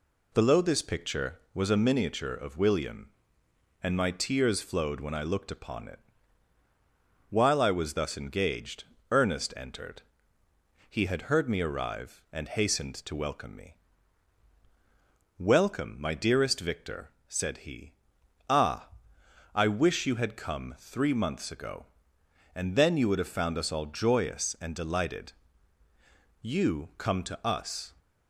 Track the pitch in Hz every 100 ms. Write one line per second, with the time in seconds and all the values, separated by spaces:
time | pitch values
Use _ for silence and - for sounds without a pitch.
0 | _ _ _ 113 113 165 175 143 - -
1 | - 73 65 - _ 98 98 104 120 135
2 | 87 - 67 62 69 73 104 95 65 53
3 | 52 _ _ _ _ _ _ _ 92 90
4 | 92 90 - 135 123 98 - 90 78 69
5 | 73 76 78 95 - - - 60 55 -
6 | _ _ _ _ _ _ _ _ _ _
7 | _ _ _ 104 127 147 113 90 78 78
8 | 78 - 69 98 95 60 - - - _
9 | _ 131 117 69 - - 65 - - -
10 | _ _ _ _ _ _ _ _ _ 113
11 | 95 87 - 151 139 98 82 69 62 55
12 | 64 - _ 80 78 - 104 - 71 67
13 | - 73 73 - 60 50 50 _ _ _
14 | _ _ _ _ _ _ _ _ _ _
15 | _ _ _ - 90 143 196 - 62 57
16 | 78 80 110 131 135 - 87 80 - 50
17 | - _ _ - 80 65 - 62 - _
18 | _ _ _ _ - 143 95 62 - -
19 | - - _ - - 104 107 104 165 170
20 | 135 117 113 - - 71 64 - - -
21 | 147 123 87 65 - - 58 50 - _
22 | _ _ _ _ _ - 92 98 160 165
23 | 113 92 90 - 85 80 - 80 76 76
24 | 110 123 87 - - - 82 80 80 90
25 | 87 50 - _ _ _ _ _ _ _
26 | _ _ _ _ 110 165 160 76 73 -
27 | 113 95 85 - 113 82 - - - _
28 | _ _